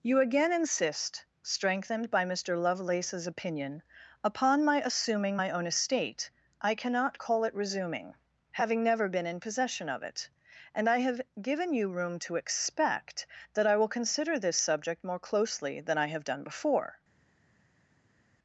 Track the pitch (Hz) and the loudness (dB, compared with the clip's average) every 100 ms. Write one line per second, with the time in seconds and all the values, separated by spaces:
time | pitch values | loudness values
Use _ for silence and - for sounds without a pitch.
0 | 233 262 262 277 330 349 320 - 165 151 | 4 4 6 4 4 2 0 2 0 0
1 | - - - _ - - 190 190 190 220 | -6 -8 -16 _ -6 0 0 0 -2 -4
2 | 233 196 180 180 - 175 175 180 180 180 | 2 2 2 -2 0 2 2 2 0 0
3 | 175 180 170 - 185 156 139 147 _ - | 0 -4 -6 -6 -4 -4 -4 -8 _ -20
4 | - - 214 - 262 285 302 294 254 - | -20 -2 -2 2 4 4 4 4 2 -2
5 | - 208 196 196 190 170 175 165 - 233 | 0 0 0 0 0 0 -2 -2 0 0
6 | 139 - - _ _ _ 208 220 247 247 | 0 -6 -10 _ _ _ -2 0 0 0
7 | 262 - - 226 226 196 202 196 175 131 | 0 -4 0 2 2 -2 -4 -2 -2 -4
8 | 85 - _ _ _ - 226 226 226 226 | -8 -20 _ _ _ -2 0 2 2 2
9 | 202 180 170 175 220 214 254 - 160 127 | 2 0 -2 -6 -4 0 0 -2 -4 -4
10 | - - - _ _ - - - 214 247 | -6 -10 -12 _ _ -20 -8 0 2 4
11 | 254 240 - - 220 294 359 262 196 175 | 2 -2 -8 -8 -4 -2 0 0 0 0
12 | 175 175 - 170 - - - - 294 - | -2 -4 -4 -4 -2 -4 -4 0 0 0
13 | - - - - - - 214 208 214 240 | -6 -14 -12 -18 -6 0 4 4 2 0
14 | 226 - 311 302 185 160 - 151 156 165 | -2 -2 0 0 0 0 0 0 -2 -6
15 | 185 180 - 208 220 - 143 139 160 151 | -6 -6 0 0 0 -2 -6 -6 -2 0
16 | 151 160 143 135 - - 311 226 - - | 0 -2 -4 -6 -6 -4 2 2 0 -12
17 | _ _ _ _ _ _ _ _ _ _ | _ _ _ _ _ _ _ _ _ _
18 | _ _ _ _ | _ _ _ _